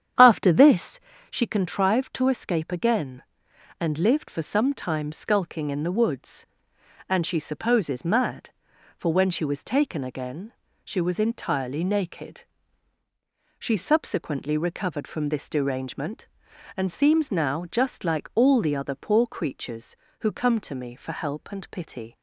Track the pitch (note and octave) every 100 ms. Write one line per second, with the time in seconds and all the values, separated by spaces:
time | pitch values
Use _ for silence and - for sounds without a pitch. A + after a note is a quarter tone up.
0 | _ - B3+ G3 G3 E3 D4 F#3 - -
1 | _ - - - A#3 G3+ F3+ - F#3+ A3+
2 | C4 - B3+ C4 - E3+ D#3+ F3 A#3 A3
3 | C#3 B2+ _ _ _ _ - - E3 D3+
4 | F#3+ D4 - - D#3+ G#3 C4 C#4 - D#3
5 | D3 - - G#3 E3+ - D3 C#3+ D#3+ F#3+
6 | A3 C3+ - - - _ _ _ _ -
7 | - F#3+ D#3+ E3 - D3+ A#3 A#3+ - B2+
8 | E3 A3 G3+ C3 - _ _ _ - _
9 | - E3 F#3+ - D3 C#3+ - C4+ D4 D#3+
10 | B2+ C3+ B2+ C#3 A3 _ _ _ - F#3+
11 | F3 F3 G#3+ A3+ - C#3+ B2+ C#3+ F3+ G#3
12 | F3+ - - - _ _ _ _ _ _
13 | _ _ _ _ _ _ - G#3+ - D4+
14 | - F#3+ - C#3 - D3+ E3+ - F#3+ D3
15 | C#3 D#3+ D3 D3 - D3+ C#3 C3 C3 -
16 | D#3 A3 - _ _ - - - F#3+ -
17 | D4 D#4+ D4 F3 C#3+ D3+ F3 - C4 -
18 | F3 D#3+ - - C4 C4 D#3+ C#3+ C#3 C#3
19 | - G#3+ A#3+ - D3+ - - A2+ - -
20 | _ _ G#3+ F#3 B3 A3+ - C3 B2 A#2+
21 | - D3+ D#3 D3+ - G3 - - - -
22 | A2+ _